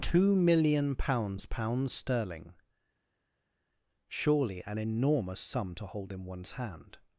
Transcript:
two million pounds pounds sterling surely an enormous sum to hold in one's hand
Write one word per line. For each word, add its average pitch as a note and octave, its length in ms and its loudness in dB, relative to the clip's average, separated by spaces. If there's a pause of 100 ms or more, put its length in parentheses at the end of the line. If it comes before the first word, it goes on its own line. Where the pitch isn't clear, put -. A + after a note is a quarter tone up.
two G3 340 4
million D#3 600 4
pounds A2 500 0
pounds B2 480 0
sterling F2+ 600 -2 (1500)
surely C3+ 560 0
an G#2+ 160 -6
enormous A2 600 0
sum F#2+ 360 -4
to G#2 100 -8
hold G2 260 -8
in F#2+ 140 -8
one's F#2 260 -8
hand F#2+ 480 -10 (180)